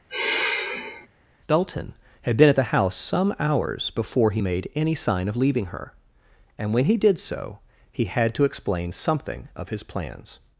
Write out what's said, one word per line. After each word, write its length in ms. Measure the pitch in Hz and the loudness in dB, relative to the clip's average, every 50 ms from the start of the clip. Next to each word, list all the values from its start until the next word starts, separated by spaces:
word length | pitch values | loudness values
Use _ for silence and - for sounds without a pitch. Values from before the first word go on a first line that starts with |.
| _ _ 508 508 - - - - - - - - - - - - - - - - - _ _ _ _ _ _ _ _ - | _ _ -8 -6 -4 -2 -2 -2 -2 -2 -2 -4 -6 -6 -8 -10 -12 -14 -16 -18 -20 _ _ _ _ _ _ _ _ 2
Dalton 460 | 147 170 190 - - - 58 - - - _ - - _ | 2 2 2 0 -4 -8 -8 -8 -12 -18 _ -20 -20 _
had 140 | - 127 113 | -2 0 6
been 120 | 113 151 147 | 8 8 8
at 80 | 139 | 8
the 100 | - 123 | 6 2
house 300 | - - 131 101 92 - | 2 2 2 2 2 2
some 400 | - - - - 175 190 202 - - | 0 -2 0 0 2 2 0 0 0
hours 520 | 151 151 151 117 80 60 55 - - - | 0 0 2 0 0 0 -4 -4 -6 -6
before 400 | - 113 110 - - 131 113 107 | -4 -4 -4 0 2 2 2 4
he 100 | 98 113 | 2 2
made 300 | 101 92 90 92 92 - - | 0 0 0 -2 -4 -4 -4
any 200 | 147 156 160 160 | -2 0 0 0
sign 340 | - - - 98 90 92 101 | 0 0 0 0 0 0 -2
of 80 | 107 | 0
leaving 300 | 120 131 143 135 127 98 | 0 0 2 0 0 -4
her, 280 | 87 - 71 - - _ - _ _ _ _ _ _ _ _ _ _ _ - | -4 -8 -10 -12 -12 _ -20 _ _ _ _ _ _ _ _ _ _ _ -6
and 160 | 110 107 110 | -2 0 2
when 100 | 120 135 | 2 4
he 120 | 165 233 | 4 2
did 220 | 208 220 208 185 - | 6 4 4 4 4
so 420 | - - - - 50 - 101 - - _ _ _ - _ | -2 -6 -6 -6 -8 -10 -12 -14 -20 _ _ _ -20 _
he 140 | _ - 113 | _ -2 -2
had 300 | 90 - 123 113 113 113 | 0 2 0 0 0 2
to 100 | - 143 | 2 0
explain 480 | 135 - - - - 95 87 85 87 | 0 0 -4 -2 -2 -2 0 -2 -4
something 560 | 87 - - - 156 143 - - 58 62 - - - | -6 -4 -2 -2 -2 -2 -4 -8 -10 -10 -12 -14 -12
of 140 | 76 87 - | -12 -8 -6
his 120 | 110 104 | -6 -8
plans. 580 | - - - 98 82 65 50 50 - - - - _ _ _ | -8 -6 -6 -6 -6 -6 -8 -12 -14 -16 -18 -20 _ _ _